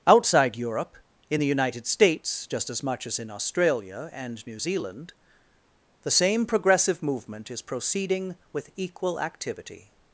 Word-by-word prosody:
Outside 135 - +7
Europe, 120 -2 -5 0.3
in 155 0 0
the 150 - +1
United 130 -4 0
States 185 - +3
just - - -4
as 120 0 -4
much 130 -2 -4
as 120 - -2
in 115 -2 -10
Australia 105 - -1
and 120 -4 -10
New 110 -2 -12
Zealand, 170 - -5 0.9
the - - -3
same 205 +6 +5
progressive 190 -5 +4
movement 110 -7 -6
is 120 -3 -7
proceeding 190 - -2 0.2
with 145 -3 -6
equal 185 -1 -5
activity." 445 - -8
150 Hz, 140 wpm, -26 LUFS, 120-185 Hz, 0.9 s, Outside